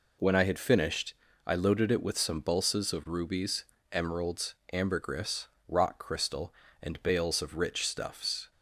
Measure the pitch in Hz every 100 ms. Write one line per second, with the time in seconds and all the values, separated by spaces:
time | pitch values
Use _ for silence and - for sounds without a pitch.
0 | _ _ 95 92 95 87 - 117 78 -
1 | - - _ _ - 90 95 101 110 120
2 | 92 - - 80 82 87 - 104 98 82
3 | 78 87 85 95 101 - - _ _ 87
4 | 85 85 87 87 - - - 90 95 87
5 | - 69 - - - _ - 80 90 -
6 | - 80 - 69 82 - - _ - 80
7 | - 87 85 - 82 80 87 - - -
8 | - - - - - _